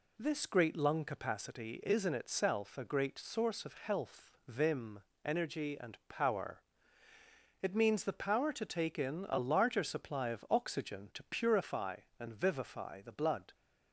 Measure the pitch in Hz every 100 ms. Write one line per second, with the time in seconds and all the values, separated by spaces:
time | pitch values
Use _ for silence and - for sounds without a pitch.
0 | _ - 247 294 - 190 160 170 147 160
1 | 156 - 131 104 - - 113 - - 214
2 | 185 127 - - 202 110 101 - 127 143
3 | 135 - - - 233 - 139 - - 196
4 | 120 - - _ - 113 156 143 113 101
5 | _ _ 147 165 160 160 147 143 120 -
6 | _ - 143 104 92 92 _ _ _ _
7 | - - - - _ _ 185 202 220 220
8 | - - 196 220 302 - - 175 160 -
9 | 135 160 190 131 123 160 233 214 156 -
10 | - 143 123 117 - 240 - - - 98
11 | 101 - - - 233 214 - 123 95 92
12 | _ _ 117 107 185 139 123 123 - 98
13 | 107 113 156 113 - - _ _ _